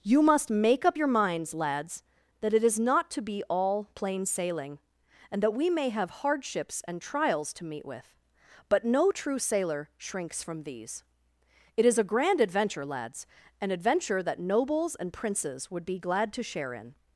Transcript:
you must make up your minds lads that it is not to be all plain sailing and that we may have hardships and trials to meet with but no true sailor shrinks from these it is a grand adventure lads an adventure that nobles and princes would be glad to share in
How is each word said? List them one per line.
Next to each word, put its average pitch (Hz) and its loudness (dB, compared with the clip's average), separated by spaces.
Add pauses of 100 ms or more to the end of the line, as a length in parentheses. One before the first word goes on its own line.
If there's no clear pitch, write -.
you 269 6
must 302 6
make 220 4
up 349 4
your 302 2
minds 185 2
lads 156 -4 (360)
that 214 0
it 220 6
is 220 4
not 277 2
to 285 -6
be 202 -6
all 190 0
plain 190 -4
sailing 160 -4 (500)
and 202 -2
that 214 2
we 294 0
may 311 0
have 208 -4
hardships 277 -4
and 175 -8
trials 220 -2
to 175 -12
meet 151 -10
with 127 -14 (520)
but 202 2
no 277 4
true 277 -4
sailor 165 -2
shrinks - -8
from 160 -10
these 120 -12 (720)
it 226 4
is 233 8
a 208 2
grand 302 4
adventure 196 2
lads 127 -8 (340)
an 196 -2
adventure 190 0
that 165 -2
nobles 269 0
and 175 -8
princes 165 -6
would 175 -8
be 185 -6
glad 185 -2
to 247 -8
share 135 -6
in 117 -14 (220)